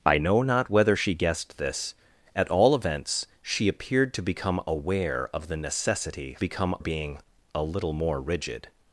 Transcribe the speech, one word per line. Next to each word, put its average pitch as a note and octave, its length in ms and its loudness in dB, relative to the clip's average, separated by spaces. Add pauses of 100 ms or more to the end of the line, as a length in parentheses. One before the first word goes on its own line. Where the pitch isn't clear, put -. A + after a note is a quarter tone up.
I D2+ 140 4
know F#2 240 4
not B2+ 300 0
whether G#2 240 6
she F#2+ 180 0
guessed E2 460 -2
this; - 340 -4 (420)
at F#2+ 140 0
all G#2+ 240 6
events E2+ 540 -2 (120)
she - 280 0
appeared C3 480 0
to G2+ 80 -6
become F2+ 420 0
aware D#2 640 -2
of D#2 160 -6
the D#2+ 100 -4
necessity D2 800 -4
become F#2 400 -2
being D2+ 420 -6 (340)
a D2+ 80 0
little E2 300 -2
more D#2 300 -2
rigid. C#2+ 480 -4 (240)